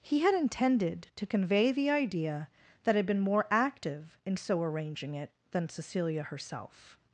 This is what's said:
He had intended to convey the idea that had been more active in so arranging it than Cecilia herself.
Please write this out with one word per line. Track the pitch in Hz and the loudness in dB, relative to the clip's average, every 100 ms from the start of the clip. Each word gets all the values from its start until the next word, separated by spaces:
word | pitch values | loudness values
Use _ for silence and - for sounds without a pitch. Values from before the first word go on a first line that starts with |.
He | - 294 | 0 4
had | 349 | 4
intended | 381 285 - 262 254 170 170 - | 4 0 2 4 4 2 -2 -12
to | - | -10
convey | 202 214 180 202 240 | -2 0 2 4 4
the | 262 285 | 2 0
idea | 294 254 175 156 151 156 _ - _ | 0 0 -2 -4 -4 -10 _ -20 _
that | - | 2
had | 208 | 2
been | 196 196 | 2 0
more | 98 208 - | 2 2 2
active | - - - 165 147 160 _ | 2 2 -2 -8 -8 -14 _
in | - 190 | -6 -6
so | - 180 | -2 0
arranging | 165 156 151 156 139 | 0 -2 -6 -8 -8
it | 147 147 _ _ | -8 -10 _ _
than | 185 165 | -4 -4
Cecilia | - - 190 165 156 | -8 -6 -2 -2 -2
herself. | 143 143 - 131 101 - - - _ | -6 -10 -10 -10 -12 -18 -20 -20 _